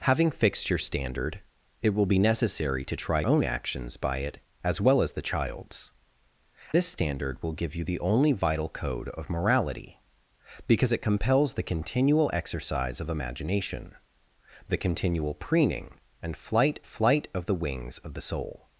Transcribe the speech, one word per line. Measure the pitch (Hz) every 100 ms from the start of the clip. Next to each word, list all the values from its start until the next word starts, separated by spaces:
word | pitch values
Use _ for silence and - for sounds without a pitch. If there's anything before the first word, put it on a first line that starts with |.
Having | - 131 165
fixed | - 107 - -
your | 85
standard | - 73 65 64 69 - - _ _ _
it | 110
will | 101 98
be | 95
necessary | 107 113 110 - 73 65
to | 67
try | 80 - 80 85
own | 151
actions | 73 60 - 69 60 -
by | 69 67
it | 71 - _ _
as | 90 87
well | 113 135
as | 80
the | -
child's. | - 82 65 53 - - - _ _ _ _ _ _ _ -
This | 170 180
standard | - 76 69 69 65
will | 82
give | 80 82
you | 82
the | 82 90
only | 92 113 151
vital | 107 82 78 78
code | - 71 62 58
of | - 76
morality, | 85 95 127 78 64 50 - _ _ _ _ - - -
because | 110 120
it | 117
compels | - 104 117 135 147
the | -
continual | - 82 80 123 135 151 143
exercise | 85 - 80 - 71 64 62
of | 78
imagination, | 78 62 65 76 101 - 62 50 - _ _ _ _ _ - -
the | 90
continual | 92 82 92 85 76
preening | 73 - 165 120 60 58 - _ _
and | 85
flight | 78 - 110 143 -
flight | - - 110 147 -
of | 95
the | 85 90
wings | 78 65 60 -
of | -
the | 69
soul. | - 76 55 - _